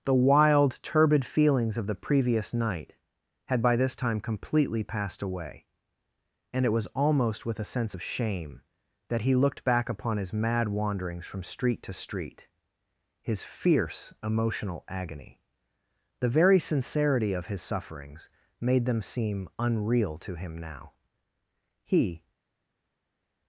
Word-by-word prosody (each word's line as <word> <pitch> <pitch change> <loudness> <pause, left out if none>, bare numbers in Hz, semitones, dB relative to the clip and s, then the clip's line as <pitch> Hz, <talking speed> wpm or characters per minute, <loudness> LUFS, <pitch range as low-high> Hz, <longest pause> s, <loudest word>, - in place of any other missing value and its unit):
The 135 - +1
wild, 145 +1 +6
turbid 155 -3 +4
feelings 130 -8 +2
of 115 - -2
the 105 - -2
previous 120 -1 0
night 110 -9 -3 0.5
had 130 -3 0
by 120 0 +4
this 130 +1 +1
time 115 -4 -1
completely 115 +2 -1
passed 105 -3 -5
away, 90 -5 -7 0.8
and 130 0 0
it - - +3
was 115 -1 0
almost 135 -6 +1
with 115 -2 -4
a 105 - -3
sense 115 -3 -1
of 90 -2 -6
shame 90 - -4 0.5
that 115 -2 -1
he 130 +3 +3
looked 140 +2 +2
back 120 -1 +2
upon 110 -1 -3
his 95 0 -5
mad 115 +1 +1
wanderings 100 -4 -3
from 95 - -8
street 120 +6 -1
to - - -6
street, - - -6 0.7
his - - -2
fierce - - 0
emotional 110 -5 -2
agony. 85 -7 -9 0.8
The 125 - +1
very 180 +9 +6
sincerity 140 -6 +2
of 90 -1 -4
his 100 -4 -3
sufferings 75 0 -6 0.3
made 125 0 +2
them 120 -2 0
seem 105 -3 -2
unreal 115 -6 0
to 95 +1 -8
him 85 -1 -9
now. 80 -4 -12 0.9
He 85 -1 0
115 Hz, 140 wpm, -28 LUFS, 95-125 Hz, 0.9 s, wild